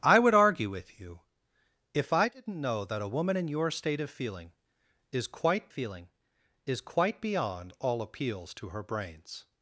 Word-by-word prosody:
I 215 - +11
would 235 0 +7
argue 205 - +7
with 95 +3 -11
you 90 -3 -15 0.7
if 145 0 -1
I 195 +6 +6
didn't 235 -7 -10
know 115 -7 -2
that 105 -1 -4
a - - -4
woman 165 - 0
in 180 -3 -1
your 155 +2 0
state 155 -2 -2
of 150 -2 -4
feeling 95 -12 -8 0.6
is 125 -3 -2
quite 175 +6 0
feeling 100 - -8 0.6
is 130 -2 -2
quite 180 +6 0
beyond 105 - -3
all 120 -3 -1
appeals 110 - -6
to - - -11
her 105 - -7
brains. 90 -5 -8
130 Hz, 175 wpm, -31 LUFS, 105-170 Hz, 0.7 s, I